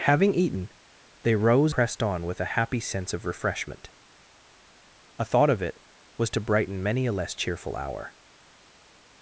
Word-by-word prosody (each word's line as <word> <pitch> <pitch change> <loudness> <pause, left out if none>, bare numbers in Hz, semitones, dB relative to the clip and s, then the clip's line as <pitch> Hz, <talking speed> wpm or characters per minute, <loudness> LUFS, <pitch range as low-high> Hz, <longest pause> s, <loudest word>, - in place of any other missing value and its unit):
Having 190 +8 +6
eaten, 150 - 0 0.5
they 115 -1 +3
rose 120 +8 +5
pressed 120 -5 +1
on 90 -5 -2
with 90 +1 -5
a 90 - -3
happy 115 +2 +1
sense 95 -5 -4
of 85 - -6
refreshment. 85 - -4 1.3
A - - 0
thought - - +5
of - - +1
it - - -5 0.4
was 115 -1 0
to 115 - -1
brighten 105 -3 0
many 110 +7 0
a 120 - +1
less 95 -4 -3
cheerful - - -4
hour. - - -8
115 Hz, 155 wpm, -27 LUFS, 95-125 Hz, 1.3 s, Having